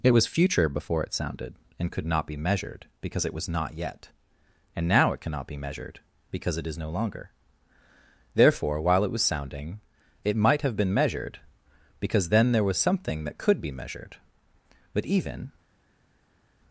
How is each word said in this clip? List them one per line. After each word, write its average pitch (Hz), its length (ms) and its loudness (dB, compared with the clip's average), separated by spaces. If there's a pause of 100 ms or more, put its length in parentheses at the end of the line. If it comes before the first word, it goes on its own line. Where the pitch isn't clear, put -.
It 131 80 8
was 120 160 6
future 165 440 2
before 78 340 -2
it - 100 -8
sounded, - 420 -6 (220)
and 87 140 -2
could - 140 -6
not 80 200 0
be 76 120 -8
measured 90 480 -2 (160)
because 87 240 -4
it - 80 -2
was - 160 -6
not 82 240 -2
yet; 80 380 -8 (640)
and 85 140 -2
now 117 240 4
it 67 80 -6
cannot 73 260 -6
be 71 120 -10
measured 69 420 -10 (320)
because 87 240 -2
it 80 100 -4
is 78 120 -4
no 78 120 -6
longer. 98 420 -4 (1040)
Therefore, 95 440 4
while 90 260 4
it 95 60 -2
was 110 140 -2
sounding, 73 560 -4 (420)
it 104 140 0
might 117 240 4
have 120 160 -2
been 95 160 2
measured 104 460 -2 (600)
because 98 300 0
then 113 240 6
there 110 120 2
was 95 120 0
something 78 480 0
that - 140 -6
could 196 200 2
be 76 140 -6
measured. - 440 -12 (760)
But 104 140 -2
even 120 460 -2 (1200)